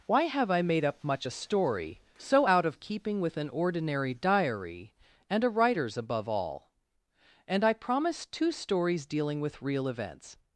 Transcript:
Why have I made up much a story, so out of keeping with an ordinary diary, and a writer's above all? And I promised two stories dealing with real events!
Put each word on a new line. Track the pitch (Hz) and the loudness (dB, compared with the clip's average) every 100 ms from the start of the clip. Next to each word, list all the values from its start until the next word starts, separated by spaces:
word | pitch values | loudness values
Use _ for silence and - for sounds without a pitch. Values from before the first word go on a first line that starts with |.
| - | 2
Why | 240 | 2
have | 330 277 220 | 2 0 2
I | 175 | 2
made | 175 165 | 2 2
up | 147 - | 2 -2
much | 147 135 | -4 -4
a | 127 | -4
story, | - - 202 165 101 80 90 _ _ | -10 -2 0 2 0 -4 -10 _ _
so | - 277 | 2 4
out | 247 180 | 6 4
of | 165 - | 4 -4
keeping | - 208 214 208 | -10 -8 -4 -2
with | 165 156 | -2 -2
an | 147 | -6
ordinary | 131 180 170 160 139 135 | -2 0 0 -2 -2 -2
diary, | 123 185 202 156 107 90 87 104 _ - _ _ | -2 2 2 2 -2 -6 -10 -14 _ -20 _ _
and | 208 | 0
a | 247 | 0
writer's | 214 233 214 120 123 | 2 2 2 -2 -4
above | 113 113 104 | -4 -4 0
all? | 104 85 69 _ _ _ _ _ _ _ _ - | -2 -2 -8 _ _ _ _ _ _ _ _ -4
And | 196 | 2
I | 220 | 2
promised | 220 - 254 339 320 - | 0 -2 0 0 -4 -12
two | - 330 | -2 -2
stories | 311 - 190 175 175 139 | -2 -2 0 2 0 -2
dealing | 147 147 147 | -2 -2 -2
with | 147 - | -4 -4
real | 135 135 135 | -2 0 -2
events! | 120 98 67 - - _ | -4 -8 -8 -20 -20 _